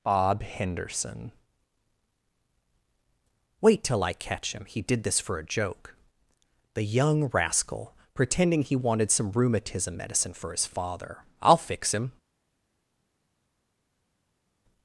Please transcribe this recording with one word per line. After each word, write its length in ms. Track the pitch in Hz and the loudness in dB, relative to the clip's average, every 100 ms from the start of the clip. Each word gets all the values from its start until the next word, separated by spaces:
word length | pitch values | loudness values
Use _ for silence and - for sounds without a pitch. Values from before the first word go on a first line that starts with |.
"Bob 380 | - 98 92 104 | 2 2 2 0
Henderson. 880 | - - 95 87 90 - - 110 113 _ _ _ _ _ _ _ _ _ _ _ _ _ _ _ _ _ _ _ _ _ _ _ | -4 -6 -4 -4 -6 -6 -8 -10 -14 _ _ _ _ _ _ _ _ _ _ _ _ _ _ _ _ _ _ _ _ _ _ _
Wait 220 | 214 208 | 4 4
till 200 | - 113 | 0 0
I 100 | 90 | 0
catch 400 | 90 - 95 - | -4 -6 -6 -6
him! 120 | - | -10
He 160 | 98 113 | -8 -8
did 220 | - 120 | -2 -2
this 160 | 101 - | 0 -2
for 180 | - 87 | -2 -8
a 80 | |
joke. 500 | 80 - 101 - - - _ _ _ _ _ _ _ | -4 -4 -4 -6 -18 -20 _ _ _ _ _ _ _
The 100 | - | -6
young 420 | 104 117 147 151 | 0 2 4 2
rascal! 720 | 139 95 82 - - - - _ _ | 2 0 2 0 -2 -8 -12 _ _
pretending 500 | - 131 - 175 165 | -2 0 4 4 4
he 120 | 135 | 2
wanted 360 | 135 123 110 107 | 0 2 2 2
some 200 | - 107 | 2 2
rheumatism 680 | 107 123 110 - 95 92 87 | 2 2 2 -2 -6 -6 -6
medicine 380 | - - 95 | -4 -4 -4
for 180 | 87 82 | -6 -8
his 140 | 85 - | -4 -4
father! 520 | - 90 87 - - - _ | -4 -6 -6 -10 -14 -20 _
I'll 160 | - 165 | 6 6
fix 360 | - 87 - | 4 -4 -2
him!" 180 | 104 127 - _ _ _ _ _ _ _ _ _ _ _ _ _ _ _ _ _ _ _ _ _ _ _ _ _ _ | -2 -4 -8 _ _ _ _ _ _ _ _ _ _ _ _ _ _ _ _ _ _ _ _ _ _ _ _ _ _